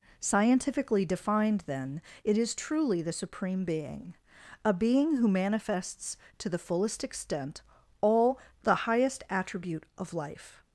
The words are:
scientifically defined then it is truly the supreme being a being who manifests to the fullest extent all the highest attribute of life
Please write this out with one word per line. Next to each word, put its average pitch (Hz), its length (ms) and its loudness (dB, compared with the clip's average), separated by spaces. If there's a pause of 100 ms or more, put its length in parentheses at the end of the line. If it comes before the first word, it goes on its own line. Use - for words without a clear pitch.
(180)
scientifically 233 840 2
defined 208 600 0
then 135 340 -6 (220)
it 214 140 2
is 233 180 0
truly 285 480 -2
the 160 120 -4
supreme 185 520 -4
being 160 520 -6 (480)
a 214 100 4
being 262 440 4
who 233 100 4
manifests 190 880 -2 (200)
to 208 120 -6
the 170 80 -2
fullest 185 460 -2
extent 151 580 -8 (400)
all 233 380 6 (240)
the 226 120 4
highest 247 540 0
attribute 180 560 -4 (120)
of 180 160 -8
life - 480 -10 (120)